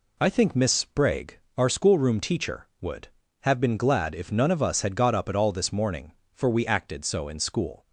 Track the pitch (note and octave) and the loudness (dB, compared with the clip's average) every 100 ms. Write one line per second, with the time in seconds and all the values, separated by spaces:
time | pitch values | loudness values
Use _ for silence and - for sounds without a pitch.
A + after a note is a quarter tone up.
0 | _ _ E3+ - G#3+ B2+ B2+ - - - | _ _ 0 2 2 2 2 0 -2 0
1 | C3+ C#2 B1+ - _ - B2+ - G3 F3+ | 2 0 -8 -18 _ -2 0 4 4 6
2 | B2+ A2 - F3 - A#1 - _ E2+ C2+ | 4 0 -2 -4 -4 -8 -14 _ -8 -8
3 | - _ _ _ C3+ C3+ B2+ G#2+ A#2+ B2+ | -14 _ _ _ 0 2 0 0 0 0
4 | D#2+ E2 E2+ G#2 C#3+ F3 G#2+ - G#2 F#2+ | -2 -6 -4 0 2 2 0 0 -2 0
5 | B2 G#2+ - G2 G#2+ F#2 - G2+ G#2+ D#2 | 2 0 -2 0 0 0 -4 -2 -2 -4
6 | D2+ _ _ _ C3 A#2 A2+ G2+ - D2 | -10 _ _ _ 0 0 0 -2 -2 -10
7 | - F2+ D2 D#2 - A#2 F2 - _ | -6 -6 -6 -6 -4 -2 -4 -8 _